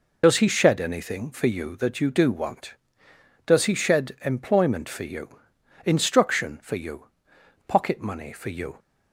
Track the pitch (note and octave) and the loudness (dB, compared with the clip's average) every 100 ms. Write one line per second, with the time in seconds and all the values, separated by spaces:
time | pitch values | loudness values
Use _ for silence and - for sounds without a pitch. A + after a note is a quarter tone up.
0 | _ _ E3 - G#3+ - E3 G2+ E2+ F2 | _ _ 4 6 2 4 4 4 -4 -6
1 | - F#2+ B2 - C3 F#2+ D#2 F2 B2 - | -8 -8 -8 -2 -2 -2 -8 -4 -6 -2
2 | C#3+ C3 D3+ E2+ D2+ - - - _ _ | -2 2 2 0 -8 -8 -20 -20 _ _
3 | _ _ _ _ - D#3+ - G3 - D#3 | _ _ _ _ 4 4 4 -2 2 2
4 | C3 - C#3 B2+ - G3+ F3 F#2 D#2+ - | 0 -6 -4 -4 2 4 4 0 -6 -10
5 | E2 E2 C#2+ - _ _ _ _ - D#3+ | -10 -10 -12 -18 _ _ _ _ 0 0
6 | - C4 G3 - D2+ D2+ - G2 D#2+ C#2+ | 2 2 2 -2 -6 -12 -8 -8 -8 -12
7 | _ _ _ _ _ _ - G3 - - | _ _ _ _ _ _ 0 0 0 -6
8 | A2 E2+ D2 - G#2+ E2+ D2+ - _ _ | -6 -8 -12 -12 -12 -8 -10 -12 _ _
9 | _ | _